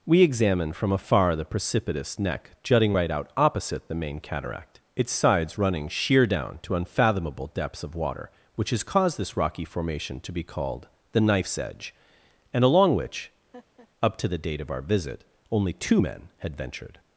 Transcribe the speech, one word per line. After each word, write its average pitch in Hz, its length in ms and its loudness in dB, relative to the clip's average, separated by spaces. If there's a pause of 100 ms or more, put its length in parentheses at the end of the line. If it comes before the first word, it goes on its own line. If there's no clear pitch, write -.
We 180 180 8
examine 101 500 2
from 98 180 0
afar 92 440 4
the 80 100 -4
precipitous - 720 -4
Neck 92 340 -4 (120)
jutting 110 320 4
right 87 180 2
out 73 260 -4
opposite 104 520 -2
the 82 60 -4
main 76 260 -4
cataract, 64 580 -10 (160)
its 123 160 -2
sides 90 480 0
running 92 320 0
sheer 135 380 2
down 71 360 -4
to - 120 -4
unfathomable 87 760 0
depths - 340 -8
of 76 120 -10
water, 80 360 -6 (260)
which 110 140 -2
has 113 120 -2
caused 190 340 0
this - 220 -6
rocky 80 260 -2
formation 80 560 -6
to - 120 -14
be 85 100 -6
called 65 460 -8 (240)
"The 113 80 4
Knife's 104 360 2
Edge," 53 380 -8 (580)
and 120 100 2
along 160 320 6
which, - 380 -6 (720)
up 110 140 0
to 110 100 -4
the 87 100 -2
date 78 220 -4
of 69 100 -8
our 65 120 -6
visit, 76 420 -2 (260)
only 101 240 0
two - 260 2
men 65 320 0 (100)
had 78 180 -8
ventured. 62 420 -12 (180)